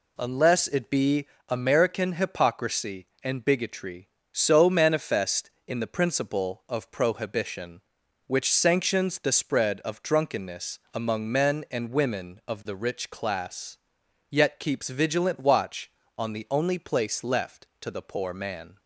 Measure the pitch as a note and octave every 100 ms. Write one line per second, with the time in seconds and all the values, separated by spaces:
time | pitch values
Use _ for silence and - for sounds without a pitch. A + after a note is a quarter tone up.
0 | _ - B2 B2+ D#3+ F3 - C#3 A2+ C#3
1 | C#3 C#3+ C#3 _ _ B2 B2+ D3 F3+ -
2 | F#3 E3 F#3 - C3+ - A#2 - G#2+ F#2+
3 | - _ C3 C3 B2+ C3+ A2+ - F#2+ F2
4 | F#2+ _ _ - - D#3 F3+ F3+ D#3+ D#3
5 | - A2 G2 - - _ - B2 A2+ -
6 | F3 - A2+ G2+ F#2 F#2 - A#2 - -
7 | A#2+ A2 G#2+ A2+ G#2 - F2 F2 _ _
8 | _ _ - C3 - - E3+ F3+ - F#3+
9 | F#3 - C#3 - - C3 G#2+ G2 - A2
10 | - D#3 D#3+ A2 F#2+ F2 - - _ A#2
11 | A#2 A2 A2 B2+ C#3+ D3 - B2 A#2 C3+
12 | C#3 G2+ F2+ F2+ - G#2 G#2 F#2+ A#2 A#2+
13 | - - A2+ G2 F2+ - - - _ _
14 | _ _ _ C#3 D3 - D#3+ C3+ - C3
15 | D#3 E3 F3+ D3+ C#3 B2 F#2 - - _
16 | _ - A2 A2 - C#3+ F3 F3+ - C3+
17 | G#2+ - A#2 B2+ F2+ - - _ B2 F#2+
18 | - - F#2 F2+ G2 F2 E2+ G2+